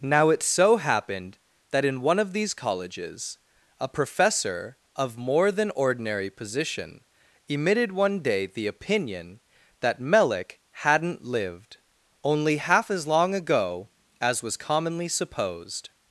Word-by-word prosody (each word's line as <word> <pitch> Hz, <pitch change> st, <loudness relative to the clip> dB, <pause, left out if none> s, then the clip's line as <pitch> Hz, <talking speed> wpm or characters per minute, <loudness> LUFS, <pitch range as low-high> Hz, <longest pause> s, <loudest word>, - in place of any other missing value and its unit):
Now 150 Hz, +3 st, +5 dB
it -, -, +2 dB
so 200 Hz, +6 st, +6 dB
happened 100 Hz, -, -2 dB, 0.3 s
that 135 Hz, 0 st, +2 dB
in 130 Hz, -2 st, -1 dB
one 160 Hz, +6 st, +3 dB
of 210 Hz, -3 st, 0 dB
these 215 Hz, -2 st, -1 dB
colleges 90 Hz, -1 st, -6 dB, 0.4 s
a -, -, -3 dB
professor -, -, 0 dB, 0.2 s
of 135 Hz, -4 st, -3 dB
more 130 Hz, +11 st, +3 dB
than 215 Hz, +1 st, 0 dB
ordinary 115 Hz, -, -1 dB
position 120 Hz, +10 st, -5 dB, 0.5 s
emitted 190 Hz, +11 st, +2 dB
one 200 Hz, +1 st, +1 dB
day 95 Hz, -, 0 dB
the 105 Hz, +3 st, -7 dB
opinion 105 Hz, -, -4 dB, 0.4 s
that -, -, 0 dB
Melek -, -, +3 dB
hadn't 160 Hz, +4 st, +1 dB
lived 105 Hz, -4 st, -6 dB, 0.5 s
only 150 Hz, +1 st, +2 dB
half 175 Hz, +10 st, +4 dB
as 185 Hz, -6 st, -2 dB
long 165 Hz, +5 st, +3 dB
ago 95 Hz, -, -1 dB, 0.3 s
as 125 Hz, 0 st, +1 dB
was 115 Hz, -2 st, -4 dB
commonly 165 Hz, +3 st, -2 dB
supposed. 90 Hz, -, -4 dB
145 Hz, 130 wpm, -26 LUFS, 110-175 Hz, 0.5 s, so